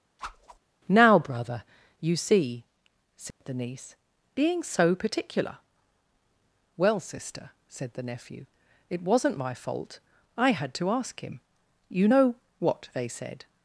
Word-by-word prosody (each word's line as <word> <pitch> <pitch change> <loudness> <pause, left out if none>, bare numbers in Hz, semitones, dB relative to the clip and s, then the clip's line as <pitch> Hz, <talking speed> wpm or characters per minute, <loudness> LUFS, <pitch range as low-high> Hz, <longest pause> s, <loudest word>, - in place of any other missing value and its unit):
"Now, 220 +1 +10
brother, 120 - -5 0.4
you 170 +1 0
see!" 145 - +1 0.5
said - - -15
the 135 - -9
niece. 125 +1 -9 0.4
"Being 330 +4 0
so 175 0 +3
particular!" 220 - -4 1.2
"Well, - - +3
sister," - - -12 0.2
said 130 -4 -10
the 130 - -9
nephew, 120 - -12 0.4
"it 175 0 -6
wasn't 245 +8 +2
my 130 -1 -5
fault. 60 - -9 0.4
I 260 +3 +5
had 145 - -4
to 180 +2 -1
ask 245 +1 -4
him. - - -12 0.5
You 195 +2 +2
know 255 0 +6 0.2
what 165 - -1
they 125 -2 -4
said." - - -11
175 Hz, 130 wpm, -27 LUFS, -, 1.2 s, Now